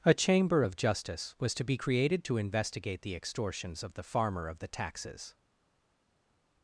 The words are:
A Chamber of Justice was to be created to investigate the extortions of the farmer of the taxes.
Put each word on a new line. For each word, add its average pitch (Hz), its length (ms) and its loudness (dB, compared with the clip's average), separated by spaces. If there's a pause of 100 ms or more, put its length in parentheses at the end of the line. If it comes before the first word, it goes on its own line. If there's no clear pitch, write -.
A 165 120 8
Chamber 185 480 4
of 95 160 0
Justice - 640 -2
was 123 140 0
to 135 100 -4
be 131 120 0
created 143 480 0
to 127 120 0
investigate 104 640 -2
the 95 160 -6
extortions 92 680 -6
of - 120 -10
the - 100 -10
farmer 95 460 -2
of 80 100 -12
the - 80 -10
taxes. - 680 -10 (1300)